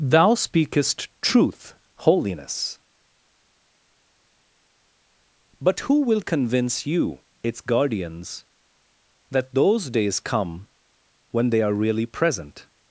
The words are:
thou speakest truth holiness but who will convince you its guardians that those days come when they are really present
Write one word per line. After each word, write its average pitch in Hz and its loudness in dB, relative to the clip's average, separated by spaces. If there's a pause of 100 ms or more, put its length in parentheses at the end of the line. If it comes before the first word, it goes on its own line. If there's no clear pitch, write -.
thou 160 6
speakest - 0 (120)
truth - 0 (220)
holiness 104 -2 (2750)
but 147 0
who 294 2
will 226 0
convince 123 -2
you 139 -2 (240)
its 117 -6
guardians 98 -4 (840)
that 131 -4
those 165 2
days 107 0
come 92 -4 (600)
when 117 0
they 113 2
are 107 0
really 110 0
present 101 -4 (240)